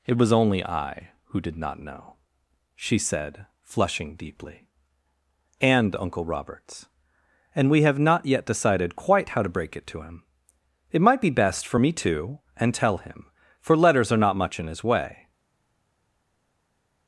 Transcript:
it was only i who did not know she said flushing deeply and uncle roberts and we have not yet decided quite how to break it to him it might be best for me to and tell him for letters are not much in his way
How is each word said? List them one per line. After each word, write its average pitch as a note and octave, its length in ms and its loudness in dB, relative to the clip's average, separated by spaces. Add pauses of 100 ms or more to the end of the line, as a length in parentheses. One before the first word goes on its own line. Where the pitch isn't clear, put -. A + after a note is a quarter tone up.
it B2 120 0
was A#2 160 4
only G#2 320 4
i D2+ 440 -6 (160)
who - 160 -4
did D#2+ 160 -8
not D2 220 -8
know C#2+ 360 -16 (600)
she - 220 -2
said D2+ 480 -6 (160)
flushing E2+ 540 -4
deeply D2+ 520 -16 (960)
and B2+ 340 2
uncle F2 300 -6
roberts - 640 -10 (680)
and C#3 160 2
we D3+ 140 6
have C#3+ 160 4
not D#3+ 260 2
yet C3 220 0
decided F#2+ 480 0
quite - 340 0
how A#2 140 -2
to F2+ 120 -4
break E2 200 -6
it - 120 -12
to D#2+ 140 -12
him E2 220 -18 (680)
it E3 120 2
might B3+ 180 4
be F#3+ 80 2
best A2 380 0
for - 100 0
me C3 160 4
to F2+ 480 -4 (160)
and A#2 180 0
tell G#2 240 0
him - 280 -16 (340)
for D#3+ 160 2
letters D3+ 340 4
are A2+ 80 2
not G2+ 200 2
much F2+ 200 -4
in E2 100 -8
his D#2+ 140 -12
way G#2+ 460 -4 (1800)